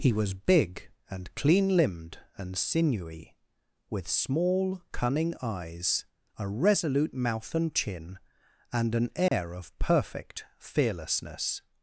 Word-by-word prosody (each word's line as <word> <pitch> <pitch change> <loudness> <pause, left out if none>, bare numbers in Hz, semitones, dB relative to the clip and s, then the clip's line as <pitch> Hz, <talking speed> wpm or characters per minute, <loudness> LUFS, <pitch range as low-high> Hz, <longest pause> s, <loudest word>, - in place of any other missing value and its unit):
He 130 -6 +5
was 105 -2 0
big 95 - +2 0.2
and 95 -1 -8
clean 190 +5 +4
limbed 85 - +1 0.2
and 95 -1 -7
sinewy, 90 - -1 0.5
with 95 -4 -5
small 180 - +1
cunning 155 +7 0
eyes, 90 -6 -1 0.3
a 100 - -5
resolute 150 - +2
mouth 120 -4 -3
and 165 -1 0
chin, 90 -1 -3 0.5
and 115 -1 0
an 120 +1 +1
air 90 - +1
of 90 -2 -12
perfect - - 0
fearlessness. - - -1
115 Hz, 115 wpm, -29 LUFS, -, 0.5 s, He